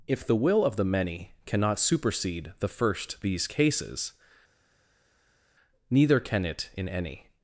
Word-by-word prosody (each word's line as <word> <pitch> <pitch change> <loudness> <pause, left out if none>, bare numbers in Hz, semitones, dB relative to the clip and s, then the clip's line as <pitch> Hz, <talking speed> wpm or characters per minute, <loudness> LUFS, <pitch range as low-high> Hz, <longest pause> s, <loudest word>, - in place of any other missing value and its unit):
If 135 -2 -2
the 115 - +3
will 180 - +4
of - - 0
the 100 - +1
many 95 -1 -2
cannot 105 0 0
supersede 95 - 0
the - - -1
first - - -3
these 95 -4 -1
cases, 150 -1 0 1.8
neither 140 +1 +6
can 105 -5 -2
it 80 -3 -5
in 95 -1 -6
any. 90 -3 -7
100 Hz, 135 wpm, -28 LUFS, 90-135 Hz, 1.8 s, neither